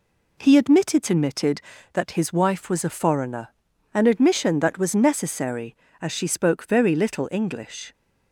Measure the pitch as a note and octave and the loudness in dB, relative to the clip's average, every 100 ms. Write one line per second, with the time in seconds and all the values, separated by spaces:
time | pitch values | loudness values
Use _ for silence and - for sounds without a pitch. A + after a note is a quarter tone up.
0 | _ _ _ _ C#4 C#4+ - D#4 F#4+ D4+ | _ _ _ _ 4 4 6 4 4 -2
1 | - E3+ C#3+ - D3 D3 - - _ - | 0 0 0 0 -2 -2 -10 -20 _ -6
2 | E3+ - D#3+ F3 F#3+ F#3 - F3+ E3+ - | -4 -6 -4 0 0 -2 -6 -4 -4 -2
3 | F3 D3 B2+ A#2+ A2+ _ _ _ _ G#3 | -2 0 -4 -8 -12 _ _ _ _ 2
4 | A3+ A3 C#4+ - G#3 D#3+ D#3+ - F#3 G#3 | 2 4 2 2 0 0 0 -2 -2 2
5 | C#4 C#4+ - - C3 A#2+ A#2 _ _ _ | 2 0 -6 -6 -6 -6 -12 _ _ _
6 | E3 - F3+ - F3+ E3 - A3 A3+ D#3 | -10 -6 -6 0 0 0 0 2 2 2
7 | G#3+ - C3+ G3+ G#3+ B2 A2+ - - _ | -2 -4 -6 -4 -4 -6 -14 -16 -18 _
8 | _ _ _ | _ _ _